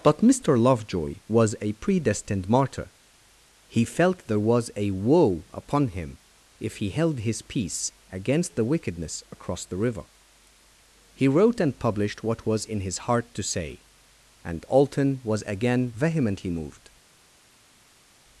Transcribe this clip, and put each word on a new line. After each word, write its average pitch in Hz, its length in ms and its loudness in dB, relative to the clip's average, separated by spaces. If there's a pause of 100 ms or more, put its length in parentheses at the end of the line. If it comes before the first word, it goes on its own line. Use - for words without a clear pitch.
But 151 200 6
Mister 214 340 6
Lovejoy 107 600 0 (100)
was 110 340 4
a 104 120 -4
predestined 107 760 -2
martyr. 127 420 0 (760)
He 117 180 2
felt 180 420 0
there 107 220 0
was 117 260 2
a 104 140 -2
"woe" 101 640 2
upon 143 360 -2
him 82 280 -10 (420)
if 110 180 -8
he 101 120 -4
held 151 300 -2
his 110 240 -4
peace - 480 -6 (200)
against 123 440 -4
the 113 100 0
wickedness 95 680 -6
across - 320 -10
the - 140 -8
river. 104 280 -4 (1080)
He 135 140 2
wrote 202 320 4
and 156 180 0
published 104 460 -2
what 113 240 -2
was 110 180 0
in 107 160 -6
his 92 180 -6
heart 120 360 -2
to 104 80 -6
say, 80 420 -8 (580)
and 85 220 -8
Alton 135 580 2
was 107 200 -2
again 123 500 -2
vehemently 117 560 -2
moved. 80 420 -8 (1500)